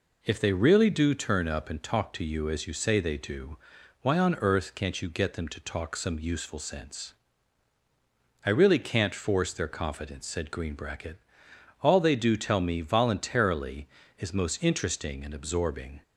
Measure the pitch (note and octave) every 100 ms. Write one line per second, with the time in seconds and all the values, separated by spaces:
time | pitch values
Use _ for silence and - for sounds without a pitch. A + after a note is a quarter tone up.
0 | _ _ - G#2+ G#2 F#2 B2 G3+ A3 -
1 | D3 C#3 - G2 E2 D#2 - D#2 - A2+
2 | G2 - D#2+ D#2 D#2 D#2 - D#2+ - G#2
3 | E2+ D2 - C#2 C2+ D2+ - - - _
4 | B2 E3 F#3 E3 G2+ F#2+ - - F#2+ -
5 | F#2 D#2+ F#2+ - E2 - - F2 E2 -
6 | F#2+ D#2+ E2 E2 - D2+ - C#2+ C2+ -
7 | - _ _ _ _ _ _ _ _ _
8 | _ _ _ _ G2+ A2 G3 D#3+ - A#2
9 | G2+ - - F#2+ F2+ - D#2+ - D#2+ D2
10 | C#2+ C#2 - F2+ D#2 - D#2+ D2 D2 D2
11 | E2 E2+ _ _ - - - _ C#3 F#3
12 | E3 C3 A#2 G#2+ - G2+ F2 E2+ D#2+ A2
13 | A#2+ A2 - B2 G2+ D#2 C2+ C#2 D2 -
14 | - _ F#2+ G2 E2+ - E3+ D#3+ F#2 -
15 | D2+ C2+ C#2+ D2 D2+ F2 E2+ C#2+ C2+ C#2+
16 | _